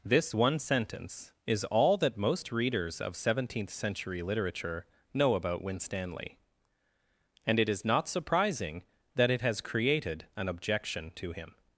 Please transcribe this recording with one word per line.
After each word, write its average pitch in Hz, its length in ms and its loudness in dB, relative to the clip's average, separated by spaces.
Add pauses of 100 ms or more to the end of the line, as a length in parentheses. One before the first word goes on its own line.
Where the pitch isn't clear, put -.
This 131 300 4
one 127 260 4
sentence - 720 -4 (140)
is 107 200 0
all 151 320 6
that 139 180 2
most 110 360 0
readers 117 500 0
of 95 140 -6
seventeenth 117 540 -2
century 95 520 -4
literature 90 640 -4 (260)
know 139 220 4
about 87 280 0
Winstanley, 92 760 -6 (1080)
and 113 140 4
it 107 80 4
is 101 160 -2
not 120 240 2
surprising 151 760 -2 (320)
that 123 140 6
it 123 120 0
has 117 180 0
created 117 760 0
an 95 140 -2
objection 87 640 -4
to 90 160 -8
him. 82 240 -10 (240)